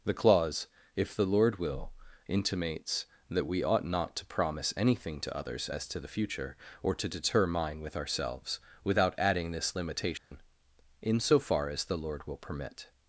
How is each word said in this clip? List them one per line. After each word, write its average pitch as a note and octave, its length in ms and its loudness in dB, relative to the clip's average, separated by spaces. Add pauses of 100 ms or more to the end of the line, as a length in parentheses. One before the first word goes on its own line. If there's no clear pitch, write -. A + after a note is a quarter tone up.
The G#2 120 0
clause, E2+ 500 6 (300)
if G2 200 0
the G2 120 2
Lord G#2 320 4
will, D2+ 320 -2 (360)
intimates, F2+ 760 -2 (240)
that F2 180 0
we F2 160 0
ought F#2+ 220 2
not E2+ 300 -2
to - 100 -8
promise D#2 500 -2
anything G2 460 0
to - 160 -6
others C2 320 -6
as D2+ 200 -6
to - 120 -6
the C#2 80 -10
future, - 480 -4 (260)
or F#2+ 140 0
to - 120 -4
deter F#2 380 2
mine D#2+ 360 -2
with D#2 140 -8
ourselves, C#2 640 -4 (240)
without F#2+ 340 4
adding F2+ 340 2
this E2 240 -4
limitation: E2 640 -4 (600)
in A2+ 180 2
so D3 180 6
far D2+ 300 2
as D2 160 -4
the F2 140 -2
Lord D2+ 280 -4
will C#2+ 120 -6
permit. - 520 -8 (180)